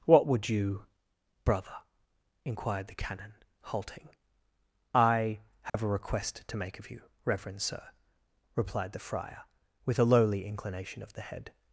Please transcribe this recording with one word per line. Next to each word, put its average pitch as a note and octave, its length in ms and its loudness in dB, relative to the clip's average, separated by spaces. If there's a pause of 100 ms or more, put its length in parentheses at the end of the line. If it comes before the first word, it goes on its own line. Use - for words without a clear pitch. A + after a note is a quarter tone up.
"What D#3+ 200 10
would B2+ 240 0
you, G2 380 -2 (580)
brother?" G2 300 0 (680)
inquired G#2+ 440 -4
the - 80 -18
canon, G#2 400 -8 (260)
halting. - 480 -10 (840)
"I A2+ 460 4 (220)
have A2 200 -4
a G#2+ 60 0
request - 580 -4
to - 100 -6
make F#2+ 220 -6
of G#2+ 100 -16
you, A#2 140 -14 (220)
reverend G2 360 -4
sir," - 280 -8 (680)
replied G2+ 380 -2
the - 100 -10
friar, - 400 -8 (420)
with B2+ 140 2
a A#2+ 80 8
lowly A2 380 6
inclination G2+ 580 -8
of - 100 -16
the - 80 -12
head. - 320 -12 (200)